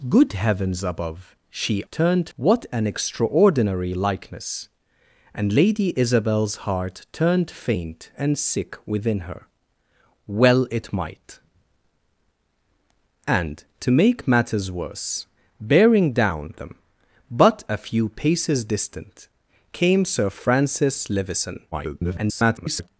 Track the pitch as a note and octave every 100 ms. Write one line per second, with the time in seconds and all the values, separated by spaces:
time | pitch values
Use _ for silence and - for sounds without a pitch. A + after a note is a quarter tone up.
0 | B2 G3+ D4+ F#2 A2 G2 F#2+ F2+ F#2 F2
1 | E2 E2+ - _ _ - - G2+ - -
2 | E3 F3+ E3 - C3+ A#3 - A#2+ G#2+ -
3 | - - A2+ D3+ G3+ C#3 G#2 F#2 F2+ F2+
4 | G2 F#2+ - F2 - - - _ _ _
5 | _ _ _ - G#2 A2 G3+ G#3+ G3 C3
6 | A#2+ A#2+ A2 G#2+ G#2+ - - F#2 F#2 -
7 | - - E3+ F3+ F3 - - F#2 E2 D#2+
8 | - - C#3+ C#3+ - - F2 - - G#2+
9 | A2 G2+ E2 - - _ _ _ _ _
10 | _ _ - G2+ B2+ B2+ B2 A#2+ - G2
11 | D#2+ - - - _ _ _ _ _ _
12 | _ _ _ _ _ _ _ _ _ _
13 | _ _ - A2 D#2+ D2+ _ _ - B2+
14 | A3 A#3+ - A#2+ A2 G#2+ F#2+ F2+ E2 -
15 | - - - _ _ _ A2 D3 A3+ A3
16 | E3+ A#2+ G#2 D#2+ D2 - D2 - _ _
17 | _ _ _ A#2+ G3 A3 - G#2 - A2+
18 | A2 - D3 E3+ - C3+ A2 G#2 - -
19 | - - - _ _ _ _ - F3 F#3+
20 | F#3 - G2+ - - B2+ C#3+ - C#3 -
21 | - G2 F#2+ E2+ - - _ D#2 D#2 D2
22 | F2 F#2 G#2+ - A2+ A2 - - -